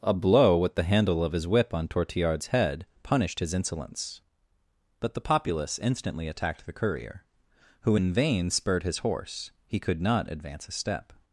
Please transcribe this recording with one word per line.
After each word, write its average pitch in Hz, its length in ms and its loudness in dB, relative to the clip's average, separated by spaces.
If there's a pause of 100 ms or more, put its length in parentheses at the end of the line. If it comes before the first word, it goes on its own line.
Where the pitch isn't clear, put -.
A 104 120 2
blow 95 420 6
with 87 160 2
the - 100 0
handle 92 400 4
of 78 100 -2
his 85 140 -2
whip 113 280 2
on 80 120 -2
Tortillard's 82 600 0
head 85 400 0 (160)
punished 123 360 0
his 82 140 -2
insolence; - 680 -6 (800)
but 117 140 -4
the - 80 -4
populace 82 560 -2
instantly 98 500 -2
attacked 80 380 -6
the - 80 -12
courier, 69 500 -4 (580)
who 110 140 4
in 92 200 2
vain 101 360 2
spurred 90 340 0
his 90 160 -4
horse, - 520 -6 (160)
he 107 140 -4
could 82 200 -2
not 107 300 0
advance 76 380 -10
a - 20 -14
step. - 400 -8 (220)